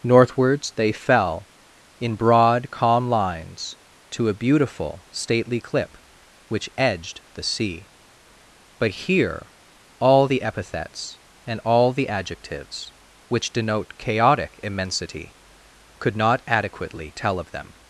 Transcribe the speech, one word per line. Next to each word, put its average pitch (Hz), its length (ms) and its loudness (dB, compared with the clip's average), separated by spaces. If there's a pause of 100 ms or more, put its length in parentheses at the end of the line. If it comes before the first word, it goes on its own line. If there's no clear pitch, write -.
Northwards 127 720 4
they 110 160 2
fell 98 560 0 (520)
in 117 160 -4
broad 117 560 4
calm 123 360 2
lines 92 680 -4 (340)
to 120 200 -2
a 104 40 -2
beautiful 113 800 -2
stately 117 500 -2
clip - 380 -4 (500)
which 107 300 -4
edged 101 440 -4 (120)
the - 80 -12
sea. 98 480 -6 (880)
But 110 140 0
here 135 580 -2 (500)
all 135 280 6
the 131 160 0
epithets - 760 -8 (280)
and 113 180 -6
all 120 300 4
the 131 160 -2
adjectives 87 840 -10 (360)
which 117 240 -2
denote 110 440 -4
chaotic 123 680 2
immensity 92 760 -8 (640)
could 110 180 -4
not 110 300 2
adequately 90 680 -4
tell 95 280 -4
of - 120 -12
them. 71 240 -14 (140)